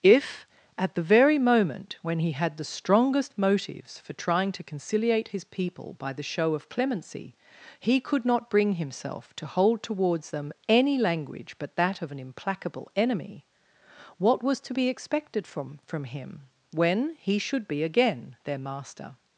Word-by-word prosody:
If, 335 -7 +7 0.3
at 190 0 -1
the 175 - -1
very 255 - +8
moment 215 - +2
when 165 0 -2
he 165 0 +1
had 155 +1 -2
the 155 - -6
strongest 250 - +2
motives 195 0 -1
for - - -12
trying 185 +3 0
to 180 - -10
conciliate 220 +9 0
his 195 -3 -7
people 185 -1 -7
by 135 0 -5
the 145 +2 -8
show 160 +2 0
of 150 - -10
clemency, 250 - -4 0.4
he 250 +4 +3
could 275 -1 -2
not 240 -1 +1
bring 205 -1 +4
himself 160 -8 -8
to - - -9
hold 205 +7 +2
towards 185 -7 -1
them 145 0 -7 0.2
any 260 +5 +6
language 170 - -2
but 145 - -9
that 180 +3 +1
of 160 -4 -7
an 140 - -10
implacable 135 +10 -7
enemy, 230 +5 -1 0.7
what 230 +8 +4
was 265 0 0
to - - -9
be 255 0 +1
expected 255 -4 -3
from 145 -1 -10
from 155 -4 -6
him 140 +3 -12 0.3
when 185 - +2
he 200 +1 0
should 220 +2 -2
be 150 0 -2
again 160 - +1
their 145 -1 -4
master? 135 -1 -11
190 Hz, 165 wpm, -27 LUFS, 155-235 Hz, 0.7 s, very